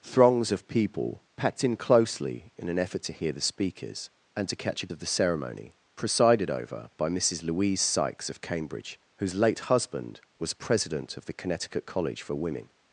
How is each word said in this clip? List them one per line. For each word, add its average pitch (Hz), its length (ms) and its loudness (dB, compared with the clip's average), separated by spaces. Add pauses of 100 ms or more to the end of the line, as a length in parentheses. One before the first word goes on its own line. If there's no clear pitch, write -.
Throngs 123 500 6
of - 160 -2
people 71 540 0 (160)
packed - 260 0
in 120 140 2
closely 87 800 2
in 87 120 -6
an 87 100 0
effort 90 240 -2
to 80 100 -8
hear 80 180 -2
the 69 180 -2
speakers, - 600 -6 (260)
and 101 140 -2
to - 60 -6
catch - 280 -4
a 92 80 -10
of 80 80 -8
the - 80 -10
ceremony, 67 680 -2 (220)
presided 113 540 4
over 60 480 -6
by 78 120 0
Missus 87 340 -2
Louise 92 380 0
Sykes - 500 -2
of - 100 -12
Cambridge, 76 580 -6 (180)
whose 92 180 -2
late 110 360 2
husband 65 500 0 (180)
was 82 160 -4
President 76 640 -2
of - 100 -14
the - 60 -8
Connecticut - 520 -4
College 76 380 -4
for 73 120 -6
Women. 73 360 -4 (220)